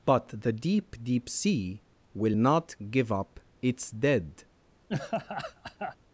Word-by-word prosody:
But 105 Hz, -, +3 dB
the 115 Hz, 0 st, +1 dB
deep 195 Hz, -, 0 dB
deep 125 Hz, 0 st, 0 dB
sea 105 Hz, -, +1 dB, 0.3 s
will 105 Hz, +1 st, +2 dB
not 150 Hz, +9 st, +4 dB
give 130 Hz, -2 st, +2 dB
up 95 Hz, -1 st, -3 dB, 0.2 s
its 125 Hz, 0 st, 0 dB
dead. 110 Hz, -, +1 dB
120 Hz, 110 wpm, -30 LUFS, 105-140 Hz, 0.3 s, not